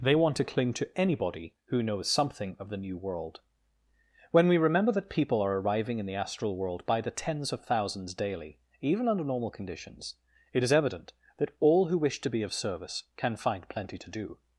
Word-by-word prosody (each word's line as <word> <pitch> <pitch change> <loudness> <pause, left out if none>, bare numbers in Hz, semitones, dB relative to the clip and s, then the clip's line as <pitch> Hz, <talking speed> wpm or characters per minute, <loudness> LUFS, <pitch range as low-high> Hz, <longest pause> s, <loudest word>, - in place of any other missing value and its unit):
They 135 +3 +7
want 160 -2 +5
to - - +2
cling 125 -2 0
to - - -3
anybody 90 - 0
who 125 -2 +1
knows 105 -5 -1
something 105 -10 +1
of 100 +1 -12
the 100 - -6
new 95 -1 -7
world. 85 -3 -7 0.9
When 170 +1 +8
we 175 - +7
remember 175 +8 +5
that 200 -2 -2
people 145 - +2
are 100 -1 +1
arriving 110 +4 0
in 105 - -4
the 95 - -6
astral 100 0 -3
world 90 -2 -5
by 115 0 +2
the 120 - -4
tens 150 -2 -3
of - - -6
thousands 95 -3 -1
daily, 80 -9 -6 0.2
even 200 - +1
under 200 -7 +2
normal 125 -5 -2
conditions, 95 -3 -10 0.4
it 125 - +3
is 125 - +3
evident 150 -4 +3 0.3
that - - 0
all 165 +4 +7
who 180 +1 +2
wish 145 -5 0
to - - -1
be 115 -2 -1
of 100 - -3
service - - -4
can - - -1
find - - -2
plenty - - -8
to - - -16
do. - - -9
115 Hz, 205 wpm, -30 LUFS, 95-155 Hz, 0.9 s, When